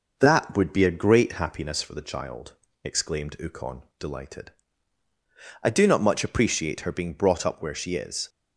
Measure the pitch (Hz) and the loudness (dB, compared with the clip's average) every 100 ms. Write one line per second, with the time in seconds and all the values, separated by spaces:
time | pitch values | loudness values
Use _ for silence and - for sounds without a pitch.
0 | _ _ 139 156 - 104 90 98 92 85 | _ _ 6 6 2 -2 0 2 2 4
1 | 104 113 117 - 78 - 76 73 - 78 | 6 6 6 -2 -6 -6 -6 -6 -8 -12
2 | 71 65 65 60 65 _ _ _ - - | -10 -10 -10 -12 -16 _ _ _ -6 -4
3 | - 78 73 - 80 - 62 64 _ _ | -4 -6 -6 -10 -12 -10 -10 -12 _ _
4 | 78 65 65 - - _ _ _ _ _ | -10 -10 -12 -16 -18 _ _ _ _ _
5 | _ _ _ _ - - - 113 202 117 | _ _ _ _ -20 -4 0 4 4 6
6 | 104 - - - 110 - 80 - 90 85 | 4 0 -4 0 0 0 -4 -6 -6 -6
7 | 87 80 98 87 90 - 80 71 90 87 | -8 0 2 2 -2 -4 -10 -8 -6 -6
8 | - - - _ _ | -6 -10 -10 _ _